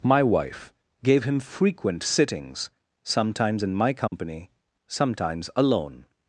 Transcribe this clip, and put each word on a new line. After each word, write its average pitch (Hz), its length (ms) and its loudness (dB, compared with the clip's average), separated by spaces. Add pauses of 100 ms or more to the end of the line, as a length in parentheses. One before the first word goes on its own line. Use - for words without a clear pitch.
My 135 200 6
wife 82 500 0 (300)
gave 135 220 4
him 139 140 0
frequent 131 600 0
sittings, 71 720 -2 (320)
sometimes 110 600 0
in 95 140 -2
my 113 160 2
company, 87 580 -6 (380)
sometimes 85 720 -2
alone. 78 480 0 (240)